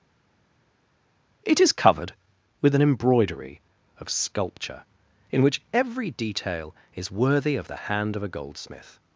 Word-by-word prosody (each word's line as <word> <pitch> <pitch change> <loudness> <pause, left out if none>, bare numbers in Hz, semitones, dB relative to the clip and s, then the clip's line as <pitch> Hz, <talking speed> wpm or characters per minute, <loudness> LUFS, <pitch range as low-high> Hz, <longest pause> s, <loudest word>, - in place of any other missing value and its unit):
It 315 +2 +4
is 365 -4 +7
covered - - +3 0.5
with 145 -1 +5
an 140 - +5
embroidery 120 - +2 0.4
of - - -16
sculpture, - - -4 0.4
in 130 - +2
which 140 0 +3
every 245 -4 0
detail 95 - -5 0.2
is 90 +1 -7
worthy 140 +7 +1
of - - -7
the - - -10
hand 105 +1 -2
of 105 - -5
a 105 - -4
goldsmith. 90 - -13
125 Hz, 130 wpm, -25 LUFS, 100-145 Hz, 0.5 s, is